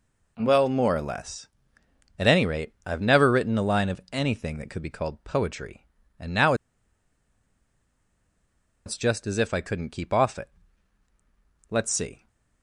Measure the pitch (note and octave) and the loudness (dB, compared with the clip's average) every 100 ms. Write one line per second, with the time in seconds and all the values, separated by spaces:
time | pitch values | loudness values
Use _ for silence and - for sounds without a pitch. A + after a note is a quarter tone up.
0 | _ _ _ - A#2 C#3 C3+ C3 A#2 E2 | _ _ _ -2 4 4 4 2 2 2
1 | D2 A#1+ - - - _ _ _ _ _ | -2 -8 -10 -16 -18 _ _ _ _ _
2 | _ - F#2+ F3 G2+ D#2 D#2+ _ - E2+ | _ 0 4 4 2 -2 -6 _ -8 -2
3 | G#2 C#3 C#3 B2+ A#2 A2 G2+ G2+ G2 F2+ | 4 6 6 4 2 0 2 2 0 -4
4 | _ C3+ C#3+ A2 D#2+ D#2 - F2+ D#2+ - | _ -4 -4 -2 -6 -8 -10 -10 -10 -6
5 | D#2+ D#2 - C#3 F2+ - C2+ - _ _ | -8 -8 -6 -4 -2 -6 -14 -16 _ _
6 | _ _ E2 F#2 D3+ C3 _ _ _ _ | _ _ -6 2 2 2 _ _ _ _
7 | _ _ _ _ _ _ _ _ _ _ | _ _ _ _ _ _ _ _ _ _
8 | _ _ _ _ _ _ _ _ - - | _ _ _ _ _ _ _ _ -14 -2
9 | A#2+ A2+ G2+ G2+ A2+ F#2 - F#2 D#2+ - | -2 -2 -4 -2 -2 -2 -4 -6 -6 -8
10 | E2 G#2 B2+ - - _ _ _ _ _ | -2 0 0 -2 -14 _ _ _ _ _
11 | _ _ _ _ _ _ _ A2+ - - | _ _ _ _ _ _ _ -4 -2 -4
12 | C#2+ - _ _ _ _ | -6 -10 _ _ _ _